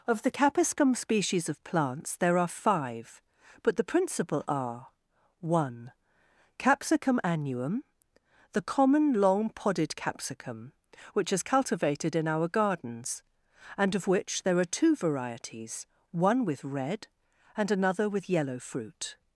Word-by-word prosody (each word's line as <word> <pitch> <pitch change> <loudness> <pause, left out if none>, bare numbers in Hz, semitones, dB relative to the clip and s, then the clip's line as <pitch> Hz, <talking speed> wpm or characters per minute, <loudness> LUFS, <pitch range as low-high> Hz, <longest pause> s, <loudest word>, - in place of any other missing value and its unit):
Of 230 -2 +1
the 260 - +2
capiscum 285 0 +4
species 195 -7 +1
of 155 -2 -6
plants 155 -2 -2
there 175 -1 +3
are 175 -1 +3
five; 135 - -2 0.4
but 230 - +2
the 230 - +1
principal 310 - -1
are, 125 -4 -4 0.5
one. 140 -8 -1 0.7
Capsicum 275 -2 +3
annuum, 155 - -2 0.7
the - - 0
common 280 +1 +4
long 200 +1 +4
podded 175 -7 -1
capsicum, 125 -2 -7 0.4
which 200 -3 0
is 190 -3 +1
cultivated 170 - +1
in 160 -1 +1
our 160 +1 +1
gardens, 170 - -1 0.6
and 200 -1 +2
of 200 -3 -2
which 190 +1 +1
there 185 -2 +2
are 180 -1 +1
two 320 0 +5
varieties, 125 - -5 0.2
one 200 +8 +3
with 145 -8 -4
red, 140 +9 -5 0.5
and 215 -2 0
another 195 +1 +2
with 200 -2 -4
yellow 150 -9 0
fruit. 110 -3 -9
180 Hz, 130 wpm, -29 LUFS, 140-220 Hz, 0.7 s, two